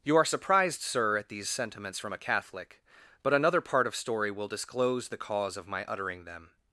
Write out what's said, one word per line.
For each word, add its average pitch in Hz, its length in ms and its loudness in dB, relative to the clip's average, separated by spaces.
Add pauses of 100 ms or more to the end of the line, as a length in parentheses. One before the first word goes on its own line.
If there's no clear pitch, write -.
You 143 120 4
are 160 100 8
surprised, 185 560 2
Sir, 107 360 0
at 104 120 -4
these 101 180 -8
sentiments 104 520 -6
from 104 160 -6
a 92 40 -6
Catholic; - 640 -4 (400)
but 143 120 2
another 156 280 4
part 131 240 2
of 113 120 -4
story 107 340 -2
will 101 160 -6
disclose 123 640 -2
the 107 80 -8
cause 101 400 -2
of 92 100 -12
my 98 200 -4
uttering 92 360 -6
them. 85 280 -16 (220)